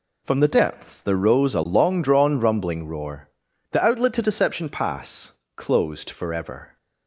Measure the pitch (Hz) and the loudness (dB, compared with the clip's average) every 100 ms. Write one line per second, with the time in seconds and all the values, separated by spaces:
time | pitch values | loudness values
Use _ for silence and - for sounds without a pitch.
0 | _ _ - 135 147 247 135 - - - | _ _ -4 0 2 2 0 -4 -12 -6
1 | - 98 101 127 139 101 82 98 165 185 | -2 2 4 4 2 2 2 4 2 0
2 | 139 139 147 143 113 110 90 82 78 78 | 2 4 4 2 2 0 -2 -4 -6 -6
3 | 73 73 _ _ _ _ _ 147 214 240 | -8 -10 _ _ _ _ _ 0 2 2
4 | 247 - 214 202 175 - 156 - 104 69 | 0 0 0 2 0 -2 -8 -4 -4 -2
5 | - - - _ _ - - 123 80 73 | -4 -4 -6 _ _ -14 0 0 0 -4
6 | - - 85 82 80 64 - _ _ _ | -8 -6 -6 -6 -8 -14 -16 _ _ _